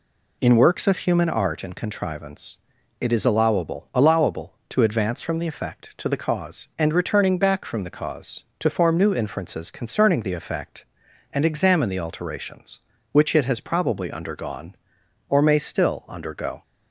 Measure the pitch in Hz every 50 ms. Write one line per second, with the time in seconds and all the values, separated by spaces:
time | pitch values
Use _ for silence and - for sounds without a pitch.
0 | _ _ _ _ _ _ _ _ 131 123 123 113 123 165 175 - - 202 185 -
1 | - 180 175 170 175 170 - 113 101 85 76 - - 90 92 - - 107 104 -
2 | - 82 78 76 85 71 73 - - - - _ _ _ _ _ _ _ _ _
3 | - 113 117 110 - 127 104 110 113 113 110 95 82 76 71 71 _ _ - 127
4 | 135 156 160 165 151 107 82 87 78 - _ _ _ _ - - 117 104 107 113
5 | 104 107 120 - - - 165 165 170 165 - - - 80 - _ - - - -
6 | - 127 139 131 - - 120 101 82 78 - - - _ _ - 156 151 151 180
7 | 175 - - 208 196 190 185 175 196 196 190 - - - - 110 92 87 - -
8 | 87 73 69 71 - - - - _ _ _ _ - - - - 170 165 165 170
9 | 196 214 190 127 107 104 - 101 92 - - 85 82 - - - 120 110 - -
10 | 214 208 175 123 101 95 90 85 - - 85 76 71 _ _ - _ _ _ _
11 | _ _ _ _ _ _ - 139 147 165 156 - 185 185 185 165 127 98 92 92
12 | 85 82 - - 87 82 76 71 - - - - _ - - - _ _ _ _
13 | _ _ - 151 151 - - 160 123 127 127 - _ - 165 175 175 143 104 95
14 | 92 80 - 78 82 80 78 - 82 73 69 65 78 87 - _ _ _ _ _
15 | _ _ _ _ _ _ 139 143 147 151 151 151 - - - - 180 113 78 -
16 | _ - 110 87 - 82 76 - 82 69 65 69 _ _ _ _ _ _